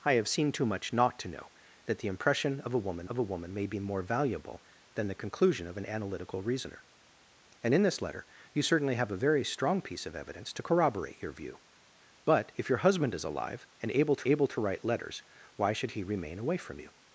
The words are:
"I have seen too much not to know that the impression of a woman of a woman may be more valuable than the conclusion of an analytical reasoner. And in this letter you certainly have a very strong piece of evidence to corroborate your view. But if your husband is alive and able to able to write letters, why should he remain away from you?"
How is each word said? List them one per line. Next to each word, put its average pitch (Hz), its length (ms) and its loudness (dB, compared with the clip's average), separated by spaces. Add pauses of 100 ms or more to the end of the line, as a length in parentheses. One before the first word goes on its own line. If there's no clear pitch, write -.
"I 147 100 4
have 113 140 4
seen 151 240 2
too - 140 0
much 98 280 -2
not 120 260 4
to - 80 -8
know 78 220 -10 (360)
that 107 140 -2
the 113 80 -4
impression 139 540 0
of 120 120 -4
a 120 100 0
woman 90 260 -6
of 117 120 -4
a 113 100 0
woman 90 260 -6
may 101 140 -2
be 101 120 -4
more 98 240 -2
valuable 113 600 -2 (320)
than 107 120 -2
the 95 80 -4
conclusion 117 520 2
of 87 100 -8
an 101 100 -6
analytical 98 560 -4
reasoner. 123 420 -4 (760)
And 117 100 4
in 180 100 6
this 190 180 2
letter 80 260 -6 (260)
you 147 80 0
certainly 143 340 2
have 117 160 0
a 101 160 0
very 147 160 4
strong 170 380 0
piece - 240 -10
of 82 100 -8
evidence 73 380 -10
to - 100 -6
corroborate 127 600 2
your 80 100 -6
view. 67 280 -12 (680)
But 123 300 4
if - 120 -4
your 120 100 4
husband 156 360 4
is 78 100 -6
alive 73 420 -4 (140)
and 110 100 -2
able 147 260 4
to - 120 -2
able 143 260 4
to - 120 -4
write 98 260 -2
letters, 107 380 -4 (320)
why 104 160 2
should 117 200 -2
he 101 120 -4
remain 90 340 -4
away 147 200 -2
from 71 220 -10
you?" 76 100 -16 (240)